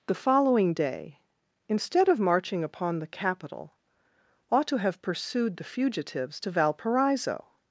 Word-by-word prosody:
The 190 Hz, -, 0 dB
following 260 Hz, -9 st, +4 dB
day, 145 Hz, -2 st, -4 dB, 0.5 s
instead 350 Hz, -, +3 dB
of 360 Hz, -, +5 dB
marching 180 Hz, -2 st, +1 dB
upon 170 Hz, +2 st, -4 dB
the 155 Hz, -1 st, -7 dB
capital 185 Hz, +3 st, -5 dB, 0.8 s
ought 270 Hz, +5 st, +4 dB
to 275 Hz, -, 0 dB
have 190 Hz, -5 st, -2 dB
pursued 210 Hz, +3 st, -2 dB
the 165 Hz, -, -10 dB
fugitives 155 Hz, -, -4 dB
to 200 Hz, -, -5 dB
Valparaiso. 230 Hz, -, 0 dB
190 Hz, 130 wpm, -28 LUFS, 170-255 Hz, 0.8 s, of